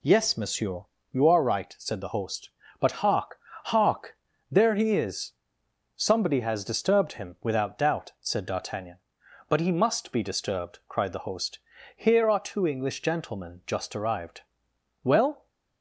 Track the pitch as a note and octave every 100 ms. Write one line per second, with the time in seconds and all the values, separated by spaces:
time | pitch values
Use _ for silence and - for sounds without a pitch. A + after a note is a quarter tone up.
0 | C3+ - - - G#2 - G#2 F2+ - _
1 | _ B2+ D3+ E3+ B2+ G2+ F2+ - - G2+
2 | F#2+ G#2+ F#2 - - _ - _ C3+ -
3 | G#3 D#3 - - - - - A3 G3 -
4 | - _ _ _ _ D3 A3+ G3+ A3 F#3+
5 | G#2+ - - _ _ _ _ _ _ -
6 | - A3+ F3+ C#3 A2+ A2 G2 A2 - G3+
7 | E3+ - F#2 - A#2 A2 G#2 - D3 A#2+
8 | - _ - A2 G2 F#2 - G2 F2+ E2+
9 | _ _ _ - _ D3+ E3+ E3 A3 -
10 | - A#2+ G2+ - - F#2+ F2 - _ -
11 | G2 F#2 - F2+ - - _ - - _
12 | A3 A3+ A3 G3+ - G#3+ F3 C3 C3+ -
13 | - E3 - G2+ E2+ F2+ - G#2 - A2
14 | G#2+ G#2 E2+ - _ _ _ _ _ _
15 | B2+ D#3 C4+ D4+ _ _ _ _